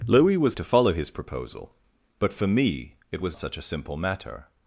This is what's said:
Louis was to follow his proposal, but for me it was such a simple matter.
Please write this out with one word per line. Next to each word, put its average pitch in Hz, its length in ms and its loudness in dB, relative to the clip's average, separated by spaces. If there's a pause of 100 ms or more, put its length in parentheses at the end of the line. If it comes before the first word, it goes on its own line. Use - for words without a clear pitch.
Louis 151 280 6
was 147 220 2
to 85 80 -6
follow 120 280 4
his 80 160 -2
proposal, 62 640 -10 (460)
but 101 140 0
for - 140 -2
me 98 500 0 (140)
it 82 120 -6
was 90 160 -4
such - 220 -8
a 71 40 -4
simple 73 340 -6
matter. 87 500 -6 (200)